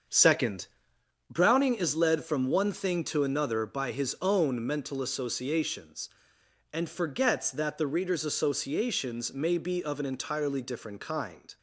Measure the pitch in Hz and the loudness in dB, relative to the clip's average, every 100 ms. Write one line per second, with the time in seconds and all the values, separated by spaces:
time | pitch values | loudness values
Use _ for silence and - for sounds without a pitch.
0 | _ - 165 151 117 95 - _ _ _ | _ 6 8 8 0 -2 -10 _ _ _
1 | _ _ _ 123 185 262 277 220 180 151 | _ _ _ 2 4 6 2 0 0 2
2 | 165 160 - 143 127 170 208 - 190 175 | 2 2 0 0 2 2 0 -2 -2 -2
3 | 147 151 139 139 139 113 110 139 135 120 | 0 0 0 0 0 -2 -2 -4 -4 -2
4 | 131 - 185 202 147 123 117 151 131 135 | -2 0 0 2 2 0 -2 -4 -4 -4
5 | 127 - 123 - 127 160 143 - 78 78 | -4 -2 -4 -4 -2 -2 -2 -6 -12 -12
6 | - _ _ _ _ _ _ 160 170 - | -14 _ _ _ _ _ _ -6 -4 -2
7 | 165 139 262 156 - 135 151 - 147 160 | -2 2 2 2 -2 -2 -4 0 0 0
8 | 180 165 147 - 147 139 135 160 247 - | 0 0 0 0 0 0 -2 -2 0 -2
9 | 127 117 120 135 160 175 175 180 156 139 | -2 -4 -4 -2 0 0 0 -2 -2 -4
10 | 139 131 - 151 147 139 120 120 110 101 | -4 -4 -4 -2 0 -2 -4 -6 -6 -10
11 | - 156 104 80 - - | -4 -4 -4 -8 -20 -20